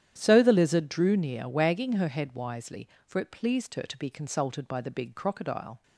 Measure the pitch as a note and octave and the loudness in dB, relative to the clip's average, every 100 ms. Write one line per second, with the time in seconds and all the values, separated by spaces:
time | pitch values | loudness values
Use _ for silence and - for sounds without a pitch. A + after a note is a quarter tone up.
0 | _ - - A3 A#3+ G3 D#3+ E3+ D3 - | _ -4 6 8 8 6 4 2 0 0
1 | F3+ G3+ D3+ A#2+ B2 C#3 D#3+ F3 C4 G#3 | 2 2 0 -6 -4 0 2 0 -2 0
2 | E3+ C#3 C3+ B2 A#2+ A#2+ - G#2+ - _ | -2 -2 -6 -6 -8 -8 -8 -14 -14 _
3 | _ F#3+ - - A3+ B3+ - - - - | _ -6 -6 -6 -2 -2 -4 -10 -10 -8
4 | C#3 - D3 - C3+ C3+ B2+ C3 B2 - | -10 -8 -6 -2 -2 -4 -6 -6 -6 -8
5 | A#2+ - G3 F#3+ D3+ A#2+ - A#2 _ | -10 -6 -6 -4 -8 -8 -10 -16 _